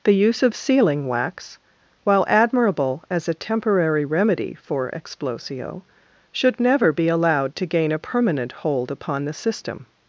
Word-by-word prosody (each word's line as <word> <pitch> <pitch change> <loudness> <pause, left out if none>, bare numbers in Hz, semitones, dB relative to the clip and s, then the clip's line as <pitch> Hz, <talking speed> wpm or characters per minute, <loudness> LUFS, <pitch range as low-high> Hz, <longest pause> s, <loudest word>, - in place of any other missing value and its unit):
The 205 - +6
use 220 +5 +3
of 250 -4 +3
sealing 200 - +2
wax, 120 -1 -4 0.4
while 200 -2 +4
admirable 210 - +2
as 175 -3 -3
a 165 - +1
temporary 180 -5 0
remedy 175 +6 0
for 135 -5 -4
Explosio, 140 +1 -8 0.5
should 255 -2 +1
never 245 - +4
be 165 +2 0
allowed 160 -5 +1
to 185 - -2
gain 160 -2 0
a 155 - -1
permanent 155 - -1
hold 140 -4 -3
upon 140 0 -5
the 150 - -5
system. 225 +7 -5
165 Hz, 150 wpm, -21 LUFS, 145-215 Hz, 0.5 s, The